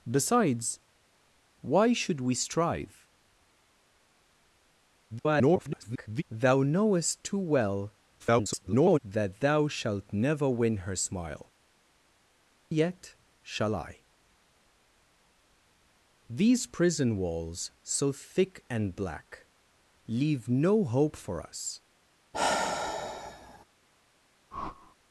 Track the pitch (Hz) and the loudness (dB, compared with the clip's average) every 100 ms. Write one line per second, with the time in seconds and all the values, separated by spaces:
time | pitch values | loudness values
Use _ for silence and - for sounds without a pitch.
0 | - 131 - 240 185 120 113 - _ _ | 0 0 4 4 4 0 -4 -10 _ _
1 | _ _ _ _ _ _ 120 165 233 233 | _ _ _ _ _ _ 0 4 4 2
2 | - 151 127 123 - - 165 87 - - | 0 -2 0 -2 -2 0 0 -2 -6 -14
3 | _ _ _ _ _ _ _ _ _ _ | _ _ _ _ _ _ _ _ _ _
4 | _ _ _ _ _ _ _ _ _ _ | _ _ _ _ _ _ _ _ _ _
5 | _ 113 151 151 135 180 139 - 107 117 | _ -4 0 4 4 2 -2 -12 -10 -12
6 | - 110 - 110 127 135 139 170 214 180 | -8 -8 -8 0 2 4 4 2 2 2
7 | 160 - - 202 175 143 101 98 104 _ | 0 -6 -6 -4 2 2 2 -2 -6 _
8 | _ _ - 117 104 - - 110 175 156 | _ _ 2 2 2 -6 0 4 6 4
9 | 101 107 104 95 139 151 147 - 120 101 | 0 -4 -4 0 2 2 0 -2 -4 -4
10 | - 101 131 156 143 117 117 110 90 92 | -4 -2 0 0 0 2 2 0 -4 -6
11 | - 92 80 73 - _ _ _ _ _ | -4 -6 -6 -10 -14 _ _ _ _ _
12 | _ _ _ _ _ _ _ 156 165 180 | _ _ _ _ _ _ _ 0 0 -2
13 | - _ _ _ - - 107 98 - - | -20 _ _ _ -14 -4 -2 -2 -6 -16
14 | _ _ _ _ _ _ _ _ _ _ | _ _ _ _ _ _ _ _ _ _
15 | _ _ _ _ _ _ _ _ _ _ | _ _ _ _ _ _ _ _ _ _
16 | _ _ _ 120 214 247 - - 175 156 | _ _ _ 2 4 4 0 2 2 4
17 | 123 104 90 82 82 87 - _ - - | 0 2 -2 -2 -6 -8 -12 _ -6 -2
18 | 139 135 - - 185 - _ 117 104 92 | -2 -2 -4 -2 -2 -4 _ -4 -2 -4
19 | 95 78 _ - _ _ _ _ _ _ | -8 -8 _ -20 _ _ _ _ _ _
20 | - 113 151 143 117 123 165 220 156 123 | -6 -2 0 -2 0 2 4 2 2 2
21 | 151 - - 85 - - - - _ _ | 2 -2 -8 -8 -10 -12 -10 -12 _ _
22 | _ _ _ - - - - - - - | _ _ _ -2 0 0 -2 -4 -6 -6
23 | - - - - - - - _ _ _ | -8 -12 -14 -18 -20 -20 -20 _ _ _
24 | _ _ _ _ _ - - - - _ | _ _ _ _ _ -12 -12 -12 -20 _
25 | _ | _